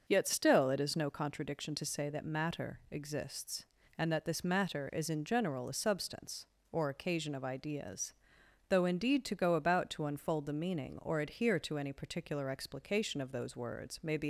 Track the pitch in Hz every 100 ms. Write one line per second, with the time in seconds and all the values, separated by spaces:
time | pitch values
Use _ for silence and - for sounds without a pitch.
0 | _ 196 - - 311 214 131 135 143 165
1 | 147 - 147 - 143 143 - 147 151 -
2 | 147 151 - 156 160 - 120 - - 156
3 | 147 147 - - - - - _ _ -
4 | 160 156 - 160 180 185 185 147 139 -
5 | 156 156 151 240 190 131 120 131 - 92
6 | - - - - - _ _ 165 147 135
7 | 185 170 151 135 131 135 151 147 - 95
8 | - - _ - - _ _ 190 180 180
9 | 233 277 - 196 180 165 160 180 - -
10 | 147 147 - 156 147 147 175 175 127 73
11 | - 156 156 - 233 170 - 147 143 139
12 | - 180 - 147 135 135 - 135 - 208
13 | 220 143 135 131 123 127 120 113 - -
14 | 156 156